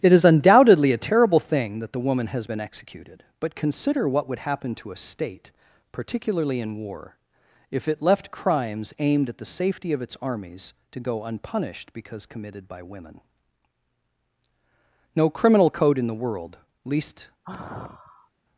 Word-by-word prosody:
It 185 -1 +7
is 180 0 +8
undoubtedly 175 - +8
a - - -1
terrible 215 - +4
thing 120 -10 -3
that 115 +2 -10
the 130 - -5
woman 125 -2 -1
has 115 -1 -6
been 110 -1 -7
executed; 105 - -13 0.2
but 160 0 -6
consider 240 - 0
what 140 0 -1
would 125 -3 -6
happen 135 -4 -6
to - - -13
a - - -15
State, - - -5 0.4
particularly 170 - -4
in 110 -2 -7
war, 105 -2 -12 0.6
if 135 +3 -5
it 155 - -2
left 195 +5 +1
crimes 115 - -3
aimed 145 -2 +1
at 120 - -11
the - - -12
safety 185 -2 -2
of 145 - -2
its 120 - -8
armies 95 - -7 0.2
to - - -11
go 120 -3 -6
unpunished 110 - -8
because 110 -1 -11
committed 105 -4 -14
by 90 -1 -14
women. 90 -2 -18 2.0
No 160 0 +4
criminal 210 -1 +5
code 150 -4 +2
in 125 - -1
the 115 - -5
world 110 -8 -8 0.3
least 145 +3 -5
130 Hz, 155 wpm, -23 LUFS, 110-160 Hz, 2.0 s, is